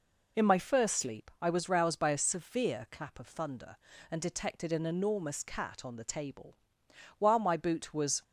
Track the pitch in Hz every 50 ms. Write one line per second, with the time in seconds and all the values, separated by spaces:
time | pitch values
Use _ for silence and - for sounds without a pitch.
0 | _ _ _ _ _ _ _ 220 220 202 190 185 - - 285 262 226 196 - -
1 | - 123 110 107 _ - - _ 170 175 170 180 165 - 190 175 170 165 156 _
2 | 165 151 147 139 - - - 175 - - - 254 247 185 123 113 - _ - -
3 | 156 135 _ - - - - - 160 147 131 113 - - - _ _ - - -
4 | - - 170 160 160 175 - - - 202 - - - 160 165 156 165 165 170 180
5 | 196 208 214 208 165 143 143 - - - - - 175 104 - - - 131 120 113
6 | 113 - - 160 147 139 127 - - - - _ _ _ _ _ _ _ - -
7 | - - - _ 202 208 226 233 208 180 170 156 - 175 165 - - - - 151
8 | 147 143 - - _ _